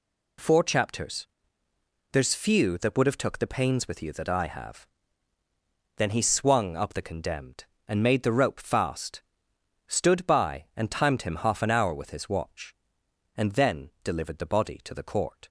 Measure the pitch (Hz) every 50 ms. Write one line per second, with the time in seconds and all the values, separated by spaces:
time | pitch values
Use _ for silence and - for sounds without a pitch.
0 | _ _ _ _ _ _ _ - - - 160 165 170 - - 135 117 - - -
1 | 78 - - - - _ _ _ _ _ _ _ _ _ _ _ _ _ _ _
2 | _ _ - 135 127 - - - - 208 214 202 131 95 87 87 - 110 - 131
3 | 131 139 - - - 95 - - 117 - - - 131 131 131 123 - - 85 -
4 | 82 76 73 - 80 - 90 92 87 78 - - 57 53 - - - _ _ _
5 | _ _ _ _ _ _ _ _ _ _ _ _ _ _ _ _ _ _ _ -
6 | 107 101 104 117 107 - - - - 139 139 123 104 90 80 85 104 - - 95
7 | - - 82 82 82 90 80 73 67 64 64 - - _ _ _ _ - 107 104
8 | 110 123 135 127 - 120 113 123 135 - - - - - - 113 95 71 62 -
9 | - - - - _ _ _ _ _ _ _ _ _ _ _ _ _ _ - -
10 | - 170 185 175 - - 156 131 101 78 69 69 - _ _ - 110 104 - -
11 | 151 143 135 - - 92 82 82 - 113 101 - 113 107 113 117 107 90 78 71
12 | 71 - - - - - 101 92 - - _ - - - _ _ _ _ _ _
13 | _ _ _ _ _ _ _ - 107 104 101 135 139 123 87 71 67 - _ _
14 | _ - 87 82 80 - 76 - 85 78 104 107 107 - 69 - _ - - -
15 | - - - 107 85 - _ _ - _